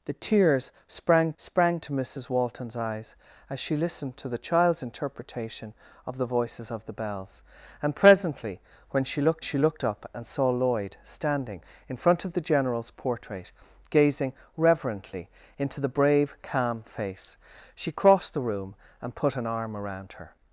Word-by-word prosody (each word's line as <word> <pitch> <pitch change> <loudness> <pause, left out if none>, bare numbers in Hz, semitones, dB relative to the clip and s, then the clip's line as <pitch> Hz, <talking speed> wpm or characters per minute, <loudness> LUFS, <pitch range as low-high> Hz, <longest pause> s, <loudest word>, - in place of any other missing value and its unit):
The - - -5
tears 165 - +3 0.2
sprang 165 -1 +3
sprang 170 -2 +1
to 150 -2 -5
Missus 135 -1 -2
Walton's 125 -1 -3
eyes 110 -1 -6 0.3
as 135 -1 -6
she 155 - +2
listened 150 -5 -1
to 135 - -7
the 120 - -4
child's 170 +3 +2
interpretation 120 -4 -7 0.3
of 125 - -8
the 130 -1 -2
voices 120 -1 -2
of 110 -1 -8
the 110 - -10
bells, 100 -2 -7 0.4
and 145 0 -1
presently, 160 - +6 0.3
when 135 -1 +1
she 135 +3 +1
looked 160 +2 +1
she 145 - -1
looked 155 +1 +1
up 105 -4 -4
and 120 -1 -8
saw 135 -2 +3
Lloyd 125 -6 -1
standing 135 - -1 0.3
in 130 - -7
front 175 +7 +3
of 175 - -7
the 180 - -1
general's 130 -7 0
portrait, 115 -7 -7 0.4
gazing 145 -3 +4 0.2
reverently 115 - 0 0.3
into 140 0 -2
the 140 - 0
brave, 145 +2 +3
calm 120 -4 -2
face, 100 -5 +1 0.4
she - - -2
crossed 195 +4 +5
the 145 - -2
room 100 -4 -5 0.2
and 120 - -9
put 140 -3 -1
an 120 - -4
arm 115 -2 -4
around 95 -2 -9
her. - - -17
130 Hz, 165 wpm, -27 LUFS, 115-150 Hz, 0.4 s, presently